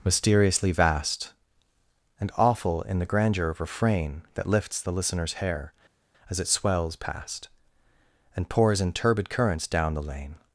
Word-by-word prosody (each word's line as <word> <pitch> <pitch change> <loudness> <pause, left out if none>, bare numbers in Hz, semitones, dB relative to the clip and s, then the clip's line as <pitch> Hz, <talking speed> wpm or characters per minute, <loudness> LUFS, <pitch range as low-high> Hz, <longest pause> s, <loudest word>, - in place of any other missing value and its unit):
mysteriously 100 0 +4
vast 80 -3 +1 0.9
And 100 -1 -4
awful 105 -8 +3
in 95 -1 -3
the 90 - -2
grandeur 100 -3 +1
of 80 +2 -7
refrain 80 -4 -1
That - - -5
lifts 105 0 0
the 90 - -4
listener's 90 -3 -2
hair, - - -5 0.6
as - - -3
it - - -4
swells 85 -5 +2
past, - - -8 0.9
And 90 0 -5
pours 110 -3 +4
in 90 -2 0
turbid 115 +1 +1
currents 110 - 0
down 80 -2 0
the 75 - -4
lane. 70 +1 -11
90 Hz, 150 wpm, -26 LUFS, 80-105 Hz, 0.9 s, mysteriously